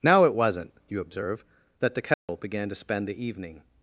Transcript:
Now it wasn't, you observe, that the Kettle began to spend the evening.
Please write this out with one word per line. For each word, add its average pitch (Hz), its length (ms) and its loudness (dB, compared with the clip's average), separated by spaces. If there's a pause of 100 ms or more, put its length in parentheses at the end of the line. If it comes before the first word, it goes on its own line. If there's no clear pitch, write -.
Now 185 200 8
it 143 100 6
wasn't, 101 400 0 (140)
you 101 120 -6
observe, 90 440 -8 (360)
that 123 160 -2
the 127 60 -4
Kettle - 380 -2
began 104 320 -6
to 101 60 -8
spend 101 320 -4
the 104 180 -8
evening. 90 380 -10 (200)